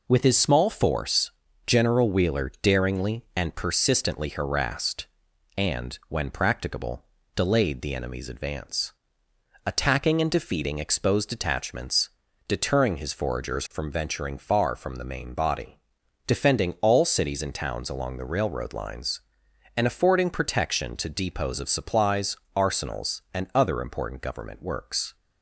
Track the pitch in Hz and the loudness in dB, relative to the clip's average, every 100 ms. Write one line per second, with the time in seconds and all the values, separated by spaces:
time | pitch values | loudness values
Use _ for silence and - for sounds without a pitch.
0 | - 123 135 120 - 143 202 - 92 60 | 4 6 6 4 6 4 4 2 2 2
1 | - - - _ _ _ - 120 117 123 | 0 -2 -2 _ _ _ 2 4 6 4
2 | 117 95 85 69 67 - 101 98 95 95 | 4 4 4 2 -4 2 4 4 4 2
3 | 101 117 _ - 82 - 90 - - 127 | -2 -4 _ -4 -2 -2 -2 0 2 2
4 | - - 73 - 71 71 60 - - - | 0 -2 -4 -2 0 0 -2 -4 -6 -6
5 | - _ _ _ _ - 98 62 62 - | -14 _ _ _ _ -2 -2 -2 -6 -12
6 | _ 76 71 - 95 - 80 - 60 64 | _ -4 -4 0 0 0 -6 -6 -6 -8
7 | _ _ _ - 90 113 90 65 73 65 | _ _ _ -2 2 2 2 -2 -6 -6
8 | 62 64 62 60 71 71 - - - _ | -6 -8 -10 -8 -6 -8 -6 -8 -8 _
9 | _ _ _ _ _ _ - - 147 135 | _ _ _ _ _ _ -6 -2 0 2
10 | 160 160 160 165 - 82 71 73 76 - | 2 2 2 0 0 -2 -2 -4 -2 0
11 | 95 104 - 123 85 64 - 64 64 - | 2 2 0 -4 -2 -2 -4 -10 -2 -2
12 | - _ _ _ - 101 - 139 127 78 | -2 _ _ _ -4 -2 2 2 2 0
13 | 73 - 69 62 65 65 - - 78 76 | -6 -4 -2 -2 -2 -4 -4 -6 -4 -4
14 | 78 - 71 69 - 104 78 60 73 62 | -4 -4 -6 -8 0 2 2 -2 -8 -8
15 | 62 65 60 67 78 64 55 - _ _ | -8 -10 -8 -2 0 0 -6 -18 _ _
16 | _ _ - 120 143 135 90 - 110 123 | _ _ -2 2 4 4 0 2 4 4
17 | 170 - 73 71 71 - 71 60 65 67 | 4 0 0 -2 -6 -6 -6 -6 -6 -6
18 | 64 64 65 87 107 67 58 57 52 57 | -6 -6 -4 -2 -2 -2 -6 -6 -8 -8
19 | - - _ _ _ _ _ - 120 - | -8 -8 _ _ _ _ _ 0 0 4
20 | 180 185 180 - 139 - 85 - 64 58 | 4 4 2 -2 -2 0 0 -2 -4 -6
21 | 82 73 92 - 67 64 67 - - 113 | -6 -4 -4 -2 -4 -4 -4 -6 0 2
22 | 101 101 101 - _ 98 95 - 65 52 | 2 0 -4 -8 _ 0 2 0 -6 -6
23 | - - _ 92 92 135 107 62 62 - | -8 -10 _ -6 0 2 2 0 -4 -4
24 | 57 65 65 60 55 50 90 67 - - | -6 -6 -8 -8 -10 -10 -6 -6 -6 -8
25 | - _ _ _ | -8 _ _ _